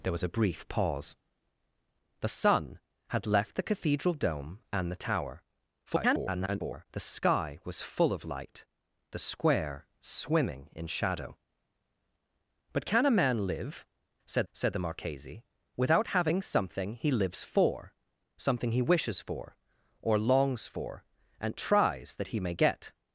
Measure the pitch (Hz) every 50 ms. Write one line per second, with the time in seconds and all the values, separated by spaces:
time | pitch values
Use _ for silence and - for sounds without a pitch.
0 | - 98 85 82 87 85 - 113 110 95 80 - - _ - 117 98 85 73 69
1 | 71 - - _ _ _ _ _ _ _ _ _ _ _ _ _ _ _ _ _
2 | _ _ _ _ - 113 - - - 208 185 104 78 65 - - _ _ _ _
3 | _ _ - 113 - 110 101 101 107 - _ - - - 208 - - 156 143 143
4 | - 180 170 143 - 87 78 73 69 76 90 - _ _ - 98 90 87 90 -
5 | - - 107 90 73 67 67 82 _ _ _ _ _ _ _ _ _ - - 170
6 | - 240 277 - 127 98 92 90 92 95 101 98 - 71 64 69 - _ - 104
7 | - - - - - 185 160 110 82 73 73 - _ 90 92 - - - - -
8 | 175 135 98 82 - 82 71 67 69 _ _ - - _ _ _ _ _ _ _
9 | _ _ - - - - - - - 160 139 98 80 73 69 71 - _ _ _
10 | - - - - - - 156 165 135 90 67 67 73 - _ - 82 80 - -
11 | 113 95 92 80 67 - - _ _ _ _ _ _ _ _ _ _ _ _ _
12 | _ _ _ _ _ _ _ _ _ _ _ _ _ _ _ 165 - - 208 233
13 | 269 285 240 202 147 131 123 110 101 92 82 73 90 139 - - - _ _ _
14 | _ _ _ _ _ - - 123 110 - _ - - 113 87 95 87 82 82 -
15 | - 85 76 67 71 67 73 113 _ _ _ _ _ _ _ - 127 127 160 185
16 | - - - 185 160 156 165 190 - - - 120 95 90 - 98 92 101 117 117
17 | - 147 135 110 98 90 - - - - - 196 185 123 - - - - _ _
18 | _ _ _ _ _ _ _ - - 139 127 120 - 120 113 123 123 139 175 160
19 | - 123 98 - - - 82 65 - - - _ _ _ _ _ _ _ _ _
20 | - 113 110 107 107 120 131 135 139 139 131 117 - - - 87 69 55 50 -
21 | _ _ _ _ _ _ _ _ 110 110 - - - - 208 208 175 98 71 65
22 | - - - - 101 - - 107 92 90 87 - 151 135 - _ - - _ _
23 | _ _